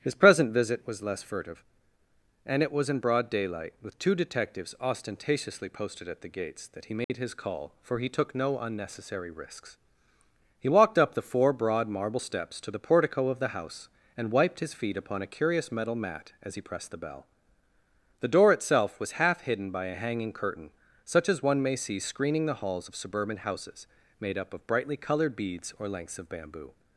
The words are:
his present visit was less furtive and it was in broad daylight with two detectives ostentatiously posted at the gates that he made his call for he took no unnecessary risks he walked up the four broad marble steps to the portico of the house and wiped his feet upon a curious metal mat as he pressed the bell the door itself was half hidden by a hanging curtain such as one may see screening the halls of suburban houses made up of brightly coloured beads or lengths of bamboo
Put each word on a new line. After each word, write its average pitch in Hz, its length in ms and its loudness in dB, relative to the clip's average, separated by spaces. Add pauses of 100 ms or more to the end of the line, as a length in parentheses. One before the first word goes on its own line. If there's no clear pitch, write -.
his - 140 -4
present 160 360 10
visit 117 360 2
was 101 160 -8
less 101 180 -2
furtive 85 420 -8 (800)
and 135 200 0
it 143 80 0
was 143 180 0
in 139 80 0
broad 117 320 2
daylight 90 420 -2 (120)
with 107 160 -12
two 190 160 2
detectives 110 640 -4
ostentatiously 123 880 -4
posted 92 400 -8
at 85 120 -10
the 87 140 -14
gates 87 340 -8
that - 160 -16
he - 80 -10
made 120 240 -4
his 123 180 -8
call 76 480 -8
for 123 160 -4
he 123 100 -4
took - 240 -2
no 135 240 -2
unnecessary 104 720 -8
risks - 480 -14 (840)
he - 80 -4
walked 208 300 6
up 151 160 6
the - 80 -2
four 131 320 4
broad 113 340 0
marble 107 320 -2
steps - 440 -6
to 101 100 -8
the 104 80 -8
portico 156 480 4
of 127 120 -2
the 131 100 0
house - 400 -10 (260)
and 113 160 -2
wiped 165 280 4
his - 120 -4
feet 101 240 -2
upon 98 260 -4
a 95 120 -8
curious 165 360 0
metal 113 260 -2
mat 92 360 -6 (100)
as 95 120 -10
he 101 80 -8
pressed - 300 -10
the 87 60 -10
bell 73 300 -12 (960)
the 135 80 0
door 190 240 8
itself 117 480 2
was - 180 -6
half 170 220 2
hidden 98 280 -2
by 92 180 -4
a 92 80 -6
hanging 113 360 -4
curtain 82 380 -6 (340)
such - 240 2
as 175 140 2
one 139 200 4
may 135 140 0
see 101 240 -6
screening 151 460 -2
the 143 160 -2
halls 92 260 -4
of 92 80 -18
suburban 104 440 -4
houses - 500 -8 (320)
made 95 180 -2
up 95 160 -6
of - 140 -14
brightly 131 280 0
coloured 151 380 0
beads 95 460 -6
or 107 80 -6
lengths 90 320 -8
of 87 80 -14
bamboo 78 420 -10 (260)